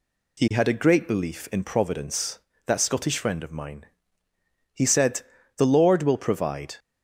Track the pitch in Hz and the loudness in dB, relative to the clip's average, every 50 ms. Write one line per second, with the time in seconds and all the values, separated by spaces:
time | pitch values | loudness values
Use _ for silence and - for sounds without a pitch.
0 | _ _ _ _ _ _ _ - 123 113 113 117 117 120 113 113 - 160 170 170 | _ _ _ _ _ _ _ 0 0 2 4 2 2 2 0 2 4 4 4 4
1 | - - 113 98 90 82 80 - - - - 98 92 - - 117 104 85 85 78 | 2 -2 -2 -2 -2 -4 -8 -10 -12 -6 -6 -6 -6 -2 -2 -2 0 0 -4 -6
2 | 73 73 - - - - - _ _ _ _ _ _ - 117 - - - 131 127 | -6 -6 -6 -6 -6 -6 -10 _ _ _ _ _ _ -4 -2 -2 0 -2 -2 -2
3 | - 147 139 - - 113 92 82 76 76 80 76 73 73 73 73 - _ _ _ | -2 -4 -4 -2 -4 -4 -4 -4 -8 -10 -10 -10 -10 -10 -14 -16 -18 _ _ _
4 | _ _ _ _ _ _ _ _ _ _ _ _ _ _ _ - 135 127 - 147 | _ _ _ _ _ _ _ _ _ _ _ _ _ _ _ -2 0 2 4 4
5 | 139 123 - - - _ _ _ _ _ _ - 139 131 135 147 165 175 185 170 | 2 2 0 -4 -14 _ _ _ _ _ _ 0 2 4 6 6 6 6 4 4
6 | 151 143 131 - - - 101 - 90 76 71 71 71 - - - _ _ _ _ | 2 0 0 0 0 -2 -2 -2 -2 -4 -4 -6 -10 -12 -14 -18 _ _ _ _